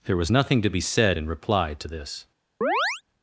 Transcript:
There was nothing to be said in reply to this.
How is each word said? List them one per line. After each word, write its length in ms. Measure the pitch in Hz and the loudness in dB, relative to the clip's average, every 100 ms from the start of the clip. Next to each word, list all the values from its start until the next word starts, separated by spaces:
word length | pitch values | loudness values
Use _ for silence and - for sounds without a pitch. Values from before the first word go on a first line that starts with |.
There 120 | - 90 | 0 0
was 140 | 85 | 2
nothing 320 | 123 135 131 | 2 4 2
to 80 | 101 | 2
be 100 | 90 | -2
said 400 | - - 107 82 | 0 2 4 2
in 100 | 78 | -2
reply 460 | 80 - 101 80 | -6 0 0 0
to 160 | 73 - | -6 -10
this. 400 | 80 73 - - _ _ _ 508 - 807 - _ _ | -12 -12 -16 -18 _ _ _ -2 0 -2 -6 _ _